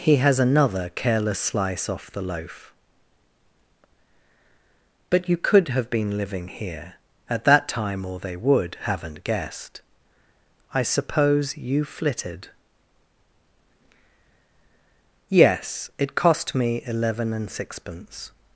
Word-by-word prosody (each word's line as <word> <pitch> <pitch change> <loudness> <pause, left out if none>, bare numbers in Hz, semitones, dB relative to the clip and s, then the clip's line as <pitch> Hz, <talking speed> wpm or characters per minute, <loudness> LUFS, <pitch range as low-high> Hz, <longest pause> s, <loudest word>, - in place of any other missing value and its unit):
He 155 -3 +6
has 135 0 +4
another 125 -9 +3
careless 105 +1 0
slice 95 -3 -1
off - - -7
the 100 - -7
loaf. 85 -2 -9 2.4
'But 180 0 +2
you 175 - +3
could 195 +2 +5
have 125 -2 -2
been 105 -3 -1
living 95 -3 -5
here 90 -3 -10 0.3
at - - -3
that - - +7
time 100 -4 -4
or 95 0 -8
they 90 -2 -7
would 110 - +1
haven't 80 -2 -5
guessed. - - -5 0.9
I - - +2
suppose 145 -1 +1
you 145 +1 -2
flitted?' 150 -3 -5 2.8
'Yes, - - +4
it 140 -1 -2
cost 170 -5 +3
me 120 -2 0
eleven 115 0 -2
and 110 -3 -5
sixpence.' 85 0 -10
115 Hz, 110 wpm, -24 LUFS, 95-140 Hz, 2.8 s, that